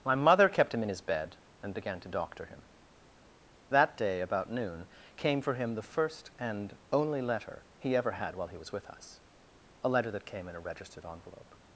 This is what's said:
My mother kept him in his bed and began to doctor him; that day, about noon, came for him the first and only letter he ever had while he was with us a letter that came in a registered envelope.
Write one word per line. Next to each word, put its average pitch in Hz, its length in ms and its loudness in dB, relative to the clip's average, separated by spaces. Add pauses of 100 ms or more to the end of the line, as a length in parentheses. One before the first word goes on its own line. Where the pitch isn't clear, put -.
My 131 120 4
mother 180 340 8
kept - 240 4
him 117 80 0
in 107 80 0
his 95 120 -4
bed 80 360 -2 (240)
and 101 120 -6
began 92 260 -4
to 92 100 -14
doctor 87 360 -4
him; - 180 -18 (1040)
that 139 260 6
day, 95 240 0
about 92 320 0
noon, 95 360 -6 (280)
came 143 260 0
for 135 120 -2
him 120 220 -2
the 107 80 -4
first - 560 -4
and 104 380 -6 (140)
only 147 300 2
letter 120 440 -4 (120)
he 127 180 0
ever 120 160 2
had 95 240 -4
while 90 120 -4
he 85 100 -12
was 80 140 -12
with - 160 -6
us - 340 -18 (600)
a 131 60 2
letter 120 220 2
that 101 160 -6
came 92 200 -8
in 87 80 -12
a 85 40 -10
registered 85 460 -10
envelope. 85 500 -16 (200)